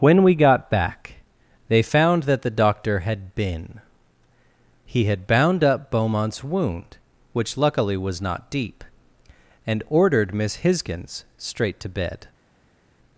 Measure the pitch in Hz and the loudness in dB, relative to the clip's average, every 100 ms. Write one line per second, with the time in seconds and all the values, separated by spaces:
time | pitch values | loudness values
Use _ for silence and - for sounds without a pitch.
0 | 139 185 185 165 147 127 - 104 85 - | 6 6 6 6 4 4 0 -2 -2 -6
1 | - - _ _ _ _ - 113 110 151 | -20 -20 _ _ _ _ 0 0 2 2
2 | 165 175 143 131 123 110 107 104 110 101 | 2 2 0 -2 -2 2 2 2 -2 -2
3 | 90 107 92 - 98 82 - - _ _ | -2 -6 -8 -4 -4 -4 -10 -18 _ _
4 | _ _ _ _ _ _ _ _ - 123 | _ _ _ _ _ _ _ _ -4 -2
5 | 104 101 95 117 156 185 147 131 143 117 | 0 -2 0 2 2 2 2 0 -2 -2
6 | 110 107 107 - 135 190 143 85 - - | 0 -2 -4 -6 -6 -4 -4 -6 -12 -20
7 | _ _ _ 120 110 123 147 143 101 98 | _ _ _ -4 -4 0 0 0 -2 -2
8 | 95 87 95 87 - 143 110 _ - _ | -4 -6 -6 -6 -6 -6 -6 _ -20 _
9 | _ _ _ _ _ _ - 110 - 156 | _ _ _ _ _ _ -6 -6 0 2
10 | 190 131 101 104 107 - 170 180 - 87 | 2 2 0 -2 -4 -2 -2 -2 -4 -10
11 | 92 - _ _ - - 110 - 98 95 | -10 -18 _ _ -14 -4 -4 -4 -10 -6
12 | 85 - - _ _ _ _ _ _ _ | -6 -8 -18 _ _ _ _ _ _ _
13 | _ | _